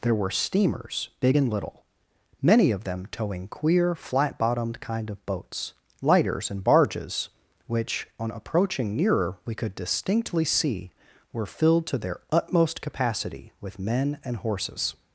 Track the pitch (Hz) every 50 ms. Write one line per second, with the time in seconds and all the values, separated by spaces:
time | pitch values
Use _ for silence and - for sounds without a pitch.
0 | - 117 113 107 98 95 - - - - - 196 214 147 90 - - - - -
1 | - - _ _ - 127 135 147 143 120 107 101 92 - - - _ _ _ _
2 | _ _ _ _ _ _ _ _ 131 151 214 247 208 135 104 95 - 98 90 92
3 | 92 - - - 110 104 98 90 92 92 - - - 156 175 180 175 175 170 -
4 | - - 123 131 147 139 - _ 113 117 120 120 117 117 113 - - - 113 113
5 | 110 104 101 - _ - 98 90 - _ - - - - _ _ _ _ _ _
6 | 131 139 175 185 139 98 - 87 - - 98 98 92 120 139 165 151 107 - -
7 | 80 - - - - - _ _ _ _ _ _ _ - 117 117 113 - - -
8 | - _ _ - 113 113 - 113 _ - - 170 196 190 - - 120 104 101 120
9 | 175 220 170 107 90 85 92 _ _ 120 110 - - 104 95 - 90 - - -
10 | - - 202 233 226 - - 165 160 - - - - 147 110 90 90 92 _ _
11 | _ _ _ _ _ _ - 120 107 - - - 160 160 165 170 160 - - 117
12 | 104 92 90 - _ _ - 170 - - - 170 165 151 - - - - - -
13 | 131 120 107 - - 101 - 67 69 - _ _ 104 95 - - 95 104 117 127
14 | 139 143 147 139 - 127 120 95 - 113 104 92 - - - - - - - _
15 | _ _